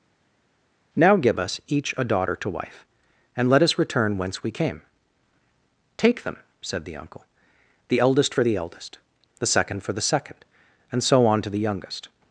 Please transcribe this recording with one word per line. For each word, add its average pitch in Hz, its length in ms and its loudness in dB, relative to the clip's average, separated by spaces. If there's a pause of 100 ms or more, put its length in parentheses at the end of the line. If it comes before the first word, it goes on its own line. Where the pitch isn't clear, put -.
(960)
Now 180 220 6
give 117 220 2
us 90 300 -6
each 143 280 -4
a 131 80 -2
daughter 92 320 0
to - 140 -6
wife, - 340 -10 (500)
and 123 140 0
let 139 140 6
us - 160 2
return 107 400 0
whence 92 240 -6
we 113 80 -4
came.' 104 320 -6 (1120)
'Take 240 260 2
them!' - 200 -10 (180)
said 85 240 -8
the 80 120 -12
uncle; - 280 -18 (640)
'the 120 120 2
eldest 135 360 2
for 131 100 0
the 117 140 2
eldest, - 440 -10 (420)
the 110 60 -2
second 101 360 -2
for - 80 -6
the 101 100 -4
second, - 440 -4 (480)
and 123 100 -2
so 127 240 4
on 107 140 4
to 101 100 -8
the 104 80 -4
youngest. 104 500 -6 (220)